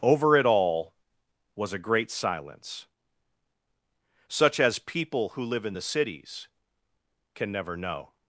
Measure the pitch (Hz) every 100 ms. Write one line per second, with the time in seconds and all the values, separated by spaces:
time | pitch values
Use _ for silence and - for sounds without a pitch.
0 | 120 147 151 147 123 107 90 82 82 _
1 | _ _ _ _ _ - 104 95 92 113
2 | 113 - 104 82 73 - - - - _
3 | _ _ _ _ _ _ _ _ _ _
4 | _ _ _ - 151 - 123 - - 170
5 | 160 135 101 - 120 120 104 92 - 151
6 | 147 76 - - - _ _ _ _ _
7 | _ _ _ - 104 98 90 85 90 73
8 | 69 _